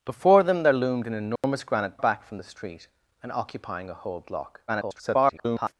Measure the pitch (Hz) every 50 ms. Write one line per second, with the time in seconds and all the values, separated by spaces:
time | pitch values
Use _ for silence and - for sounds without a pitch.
0 | _ - 127 - - 180 196 196 185 180 185 175 160 151 135 127 123 127 127 123
1 | 110 117 113 107 104 107 117 - - 135 139 127 - - 123 107 101 98 - -
2 | - 117 104 - - - 107 95 92 - - - - 95 85 82 - _ _ _
3 | _ _ _ _ - 120 - 123 104 - - - - - 95 87 92 92 85 -
4 | - 101 90 85 82 - 98 78 71 - _ - _ - 110 107 107 101 - -
5 | - - 143 131 131 139 - - - 117 117 117 117 104 _